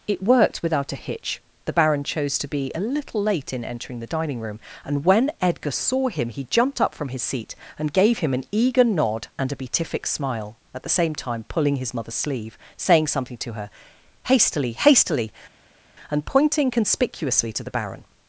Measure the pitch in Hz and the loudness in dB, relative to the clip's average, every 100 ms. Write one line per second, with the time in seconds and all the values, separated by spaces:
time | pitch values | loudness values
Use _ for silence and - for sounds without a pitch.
0 | - 196 190 254 220 - 165 151 139 - | -2 -2 4 6 6 4 -2 0 -2 -8
1 | - 120 - - _ _ - 147 156 147 | -6 -8 -8 -10 _ _ -2 2 2 2
2 | 143 165 143 - - 143 135 160 214 285 | -2 -2 -2 -2 -4 -4 -2 -2 -2 -2
3 | - 214 208 180 - 123 113 120 - 120 | -2 -2 0 0 -2 -6 -6 -8 -8 -8
4 | 113 160 160 123 113 107 - - - 143 | -4 -2 -2 -2 -4 -8 -12 -14 -2 2
5 | 160 202 269 - 180 165 147 - - 262 | 4 4 2 2 0 0 -4 -2 -2 0
6 | 262 165 120 139 131 226 262 - 220 - | 0 0 -2 -4 0 2 2 2 -2 0
7 | 139 127 - 127 - - - - 156 185 | -6 -4 -4 -6 -6 -14 -18 -4 0 4
8 | 214 233 147 131 - 214 247 254 240 180 | 4 4 0 0 -2 0 2 4 4 4
9 | 113 110 - - 131 135 127 - 170 - | 0 -2 -8 -4 -4 -4 -6 -4 -4 -4
10 | - - 139 117 104 113 _ 131 - - | -4 -4 -2 -2 -6 -12 _ -12 -4 0
11 | 165 151 131 117 - - 147 139 127 127 | 0 -2 -4 -6 -4 0 2 0 -2 -6
12 | 113 - 151 131 110 - - - - 165 | -6 -6 -4 -4 -6 -14 -20 -6 4 4
13 | 156 143 127 123 - 107 104 - - _ | 4 -2 -4 -6 -8 -6 -10 -12 -20 _
14 | _ _ - 254 - 156 127 113 - - | _ _ 2 4 4 0 -2 4 6 6
15 | - 143 113 - - _ _ _ _ - | 4 0 -2 -8 -20 _ _ _ _ -20
16 | - 147 151 269 302 - 262 240 208 - | -4 -4 2 2 2 2 0 0 0 0
17 | 247 - 147 - 117 - 117 120 104 104 | -2 -2 -2 -2 -2 -6 -6 -6 -6 -10
18 | - _ | -16 _